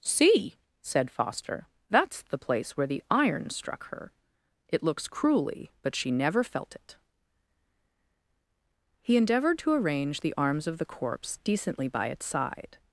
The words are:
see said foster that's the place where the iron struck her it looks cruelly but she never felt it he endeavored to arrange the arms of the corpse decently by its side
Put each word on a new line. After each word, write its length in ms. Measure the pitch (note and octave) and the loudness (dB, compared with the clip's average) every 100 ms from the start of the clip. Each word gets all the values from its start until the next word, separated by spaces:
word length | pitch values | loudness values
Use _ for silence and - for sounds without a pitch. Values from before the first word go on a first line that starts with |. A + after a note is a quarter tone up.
see 540 | - - E4 A4 - _ _ _ | -2 4 6 6 2 _ _ _
said 300 | - C#3 B2+ | -2 0 0
foster 560 | - A#2 - - - - _ _ | -2 -4 -4 -8 -8 -10 _ _
that's 320 | A3 F#4+ - | 4 4 -6
the 160 | - C#3 | -6 -6
place 360 | - A#2+ - | 0 -2 -2
where 120 | - C#3 | -4 -2
the 160 | C#3 _ | -2 _
iron 400 | C4 C#4 - - | 2 2 0 -6
struck 320 | - - - - | -8 -8 -10 -12
her 220 | - - _ _ _ _ _ _ | -12 -14 _ _ _ _ _ _
it 140 | E3 | -2
looks 260 | D#3+ - - | 0 -2 -8
cruelly 640 | - D4 C4+ C#3 - - _ | 0 2 2 0 -6 -14 _
but 120 | C#3 | -6
she 160 | - C3 | -4 -2
never 360 | B2+ C#3+ A3 | 0 2 0
felt 280 | B3 C3 - | -2 -6 -10
it 220 | - - - _ _ _ _ _ _ _ _ _ _ _ _ _ _ _ _ _ _ _ _ | -18 -20 -20 _ _ _ _ _ _ _ _ _ _ _ _ _ _ _ _ _ _ _ _
he 160 | - A#3+ | 2 4
endeavored 420 | A3 A#3+ D4+ E4 | 4 4 2 2
to 140 | - | 2
arrange 480 | G3+ F3 C#3+ C#3+ D3 | 2 2 0 -2 -2
the 140 | D#3+ - | -4 0
arms 300 | C#3 D3 D#3+ | 0 0 -4
of 100 | E3 | -4
the 80 | |
corpse 540 | D#3+ - B2 - - - | -6 -4 -4 -4 -8 -6
decently 460 | - G#3 - - C3 | -2 -2 -2 -4 -4
by 180 | A#2+ A2+ | -2 -4
its 180 | - | -4
side 520 | - C#3+ C3 - - - _ | -4 -4 -4 -6 -16 -20 _